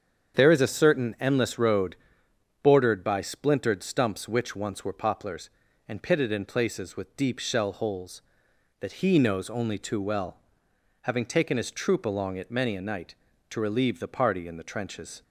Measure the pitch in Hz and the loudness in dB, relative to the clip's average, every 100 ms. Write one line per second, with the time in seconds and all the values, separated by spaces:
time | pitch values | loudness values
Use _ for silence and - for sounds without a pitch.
0 | _ _ _ - 139 156 131 - 156 139 | _ _ _ 6 6 6 2 4 4 4
1 | 120 - 127 139 117 - 117 104 92 - | -2 -2 0 2 0 2 2 2 0 -6
2 | _ _ _ _ _ _ 143 143 123 101 | _ _ _ _ _ _ 6 6 4 0
3 | 98 98 90 - 139 143 117 98 - - | -2 -4 -4 -4 0 0 0 -2 -4 -2
4 | 117 90 - 117 - 98 104 95 101 - | -2 -2 -4 -4 -4 -6 -8 -6 -10 -2
5 | 110 101 104 82 - _ _ _ - 107 | -2 -2 -8 -10 -14 _ _ _ -12 -12
6 | - 175 123 107 98 123 113 - 90 - | 0 0 2 -2 -2 -2 -2 -4 -10 -10
7 | 92 - 139 - - 120 101 - 113 95 | -12 -4 -2 -2 -2 0 0 -2 -4 -4
8 | 92 - _ _ _ _ _ _ 98 - | -10 -18 _ _ _ _ _ _ -12 -2
9 | 190 175 120 95 92 117 117 101 - 110 | 4 6 6 2 -4 -4 -4 -4 -4 -4
10 | 98 104 90 - _ _ _ _ _ _ | -2 -2 -4 -10 _ _ _ _ _ _
11 | - 120 113 165 156 127 - - - - | -4 -2 0 0 2 0 -2 -4 0 2
12 | 113 101 95 92 - 120 127 95 98 101 | 0 -2 -2 -4 -4 -2 -2 -2 -6 -8
13 | 82 - _ _ _ - 107 110 131 92 | -10 -20 _ _ _ -4 0 2 0 -2
14 | 98 - 123 92 85 82 - 113 95 - | -8 0 0 0 -8 -12 -10 -8 -8 -12
15 | 82 - _ | -14 -18 _